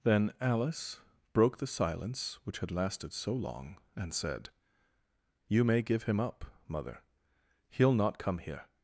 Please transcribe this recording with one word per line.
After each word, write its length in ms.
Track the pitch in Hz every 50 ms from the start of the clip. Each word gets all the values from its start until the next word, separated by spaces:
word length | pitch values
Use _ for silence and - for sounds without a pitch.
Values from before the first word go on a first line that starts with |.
| _
Then 280 | 120 107 104 107 107 - _
Alice 600 | 127 127 120 113 120 156 165 - - - - - - _ _ _ _ _ _
broke 240 | 110 110 123 -
the 80 | - 135
silence 720 | 131 - - 98 82 82 85 85 107 127 - - - - - _
which 140 | - - -
had 120 | - 87
lasted 400 | 85 87 92 95 - - - 78
so 220 | - - - - 117
long, 440 | 131 95 67 57 62 67 76 95 - _ _ _
and 180 | - 95 82 76
said: 340 | - - 80 67 57 58 - _ _ _ _ _ _ _ _ _ _ _ _ _ _ _ _ _ _ _
"You 200 | _ 104 113 120
may 160 | 117 113 120
give 220 | 113 - 113 113 -
him 180 | - 104 101
up, 240 | 117 117 - _ - - - - _
mother. 360 | - 78 76 64 60 57 - _ _ _ _ _ _ _ _ _ _ _ _ _
He'll 260 | _ - - 127 135 131
not 240 | 107 104 107 -
come 200 | - - 101 92
here." 260 | 85 - - 73 71 - _ _ _